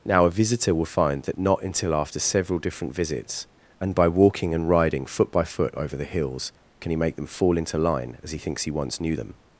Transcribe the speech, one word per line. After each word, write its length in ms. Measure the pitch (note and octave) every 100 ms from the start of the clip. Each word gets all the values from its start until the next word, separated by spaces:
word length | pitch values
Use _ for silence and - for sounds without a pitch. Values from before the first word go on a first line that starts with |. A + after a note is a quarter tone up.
Now 220 | A2 F#2
a 60 | F2
visitor 420 | F2+ A2 A#2+ -
will 120 | D#2+
find 380 | E2 - D#2 C#2
that 140 | - -
not 260 | F#2+ F#2+
until 300 | F#2+ - F2+
after 260 | D2+ D2 D2+
several 400 | - G2 F2 F2
different 360 | F2+ - D2+
visits, 520 | D2+ D#2+ C2+ - - - _ _ _
and 120 | F#2+
by 140 | F2+ E2+
walking 460 | F2 G2+ - F2+
and 160 | E2 E2
riding 360 | E2+ D#2+ C#2+
foot 260 | C2+ - G#2+
by 120 | E2+
foot 300 | E2 - C#2
over 220 | - D2 C#2
the 80 |
hills, 480 | C#2+ F2+ C#2 C2 - _ _ _
can 120 | E2+
he 40 |
make 220 | D#2+ E2 D#2
them 100 | D2+
fall 300 | - F#2 E2+
into 200 | D#2+ D#2
line 400 | E2 C#2+ B1 B1
as 80 | -
he 60 | D#2
thinks 280 | - C#2+
he 80 | -
once 280 | D2+ C2+ -
knew 180 | D#2+
them. 200 | D2+ G#1 - _